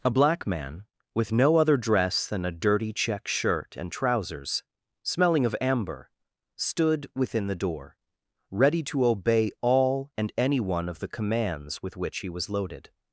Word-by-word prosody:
A 130 - +4
black 145 +4 +3
man, 80 +1 -5 0.3
with 115 -1 0
no 135 +8 +5
other 155 -2 +6
dress 105 -6 +2
than 95 -4 -4
a 90 - -1
dirty 105 +5 +1
check 105 -2 -2
shirt - - -1
and 85 0 -8
trousers, 115 - -1 0.4
smelling 165 -7 +3
of 120 - -1
amber, 130 -9 -2 0.5
stood 155 -4 0
within 115 -6 -1
the 100 - -2
door, 85 -4 -5 0.5
ready 140 - +3
to 135 -2 0
obey 115 -1 +3
all 130 +3 +2
and 105 -1 -2
any 130 +1 +2
one 90 -4 -2
of 85 -2 -9
the - - -5
commands 105 -10 -3
with - - -8
which - - -4
he 95 - -7
was 90 +1 -4
loaded. 100 -3 -5
110 Hz, 165 wpm, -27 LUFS, 95-130 Hz, 0.5 s, other